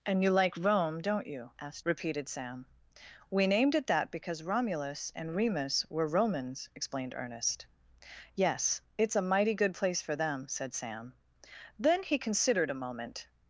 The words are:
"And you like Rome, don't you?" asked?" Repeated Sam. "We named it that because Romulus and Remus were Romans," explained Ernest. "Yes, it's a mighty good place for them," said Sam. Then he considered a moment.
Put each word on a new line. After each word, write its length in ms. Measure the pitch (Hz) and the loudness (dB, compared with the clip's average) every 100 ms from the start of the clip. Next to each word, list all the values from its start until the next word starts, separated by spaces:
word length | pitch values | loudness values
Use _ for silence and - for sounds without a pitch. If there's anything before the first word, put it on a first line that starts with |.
"And 200 | - 190 | 2 4
you 80 | 190 | 6
like 260 | 190 185 175 | 6 4 2
Rome, 420 | 185 208 165 160 | 2 4 2 0
don't 260 | 180 208 - | 0 -2 -2
you?" 240 | 139 117 - | -10 -10 -12
asked?" 260 | 147 - | -12 -4
Repeated 420 | 170 165 165 147 135 | -2 0 0 -2 -4
Sam. 380 | 143 123 127 - - _ - - - - | -6 -6 -8 -14 -20 _ -20 -20 -20 -2
"We 180 | 190 190 | 2 4
named 280 | 202 277 | 4 4
it 120 | 302 262 | 2 2
that 240 | 160 - | 0 0
because 320 | 165 - 160 | -6 -6 -6
Romulus 680 | 160 220 240 160 143 147 - | -2 0 0 -2 -4 -6 -8
and 220 | - 165 170 | -8 -4 0
Remus 480 | 233 170 139 - - | 0 0 0 -2 -2
were 160 | 160 | -2
Romans," 640 | 160 170 226 156 127 131 - | 2 2 2 0 -4 -8 -12
explained 380 | - - 135 127 | -12 -6 -4 -4
Ernest. 500 | 123 123 117 - - - _ _ - - - - | -6 -8 -4 -4 -4 -12 _ _ -20 -20 -18 -10
"Yes, 460 | - 185 - - - _ - | 2 2 2 -2 -4 _ -2
it's 180 | 220 | 2
a 60 | 208 | 2
mighty 320 | 185 196 214 | 2 4 2
good 200 | 202 202 | 2 0
place 280 | 175 190 175 | 2 0 0
for 160 | - 147 | -4 -2
them," 320 | 160 135 139 | 0 -2 -6
said 240 | - 135 | -6 -6
Sam. 400 | - 120 110 120 - _ _ - - - - | -6 -6 -8 -10 -16 _ _ -20 -20 -20 0
Then 240 | 262 359 | 2 2
he 160 | 370 294 | 2 0
considered 500 | 226 202 - 196 147 | 0 2 2 2 2
a 40 | |
moment. 560 | 135 127 120 120 - - _ | -2 -4 -6 -8 -10 -16 _